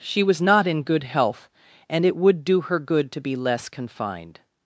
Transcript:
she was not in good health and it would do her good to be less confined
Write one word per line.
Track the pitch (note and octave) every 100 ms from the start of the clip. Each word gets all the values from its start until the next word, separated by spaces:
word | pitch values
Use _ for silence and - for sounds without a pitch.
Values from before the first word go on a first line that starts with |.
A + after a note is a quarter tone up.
she | - G#3
was | G3 E3+
not | F3+ G#3 F#3
in | D#3
good | C#3 D#3+
health | B2+ C#3+ A2+ - - _ _ _ _
and | E3
it | F3+
would | E3+ F#3+ F3+
do | C#3+ F#3
her | D#3+ F3
good | C#3 D#3 C#3
to | D3
be | C3+
less | C3 B2+ A#2+ -
confined | - A#2+ - G#2+ F2 E2 - _ _